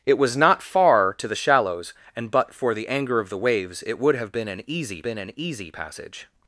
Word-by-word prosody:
It - - +4
was 135 -3 +1
not 160 +6 +5
far 175 - +5
to - - -8
the - - -5
shallows, 85 0 +1 0.2
and 115 0 -8
but 130 +3 +1
for 120 -3 -1
the 110 +1 -8
anger 130 -2 -1
of 105 -4 -5
the - - -7
waves 90 -8 -2
it - - -6
would 145 +3 +3
have 115 -5 -7
been 115 -2 -5
an 95 -2 -9
easy 155 -2 -6
been 115 -2 -6
an 95 -2 -10
easy 150 - -8
passage. - - -13
120 Hz, 230 wpm, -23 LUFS, 105-140 Hz, 0.2 s, not